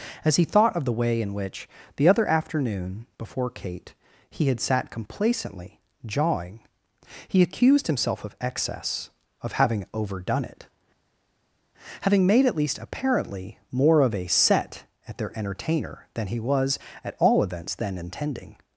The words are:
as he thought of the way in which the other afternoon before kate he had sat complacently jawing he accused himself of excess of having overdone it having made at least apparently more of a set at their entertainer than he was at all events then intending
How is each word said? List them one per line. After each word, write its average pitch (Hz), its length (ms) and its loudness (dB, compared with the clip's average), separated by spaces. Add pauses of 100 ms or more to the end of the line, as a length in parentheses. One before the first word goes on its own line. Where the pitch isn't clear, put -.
(240)
as 156 120 4
he 170 100 6
thought 214 300 4
of 151 100 -2
the 123 80 0
way 117 280 0
in 101 120 -2
which 98 340 -6 (280)
the 143 120 4
other 202 180 4
afternoon 113 800 -2 (120)
before 123 320 -4
kate - 440 -10 (360)
he - 180 0
had 123 120 2
sat - 300 0
complacently 113 920 -4 (240)
jawing 110 580 -2 (640)
he 185 160 4
accused 254 420 4
himself 135 400 -2
of 104 160 -10
excess - 680 -4 (300)
of 117 120 -4
having 113 400 2
overdone 107 520 -2
it - 220 -18 (1300)
having 190 260 4
made 233 180 6
at 254 120 0
least 151 220 -2
apparently 107 800 -4 (120)
more 147 300 6
of 120 120 4
a 92 140 -2
set - 560 0 (240)
at 107 120 -10
their 104 200 -4
entertainer 101 760 -4
than 107 120 -4
he 113 140 -4
was 135 380 0 (260)
at 120 120 -6
all 185 260 4
events 87 320 -4
then 98 220 -4
intending 92 600 -6 (200)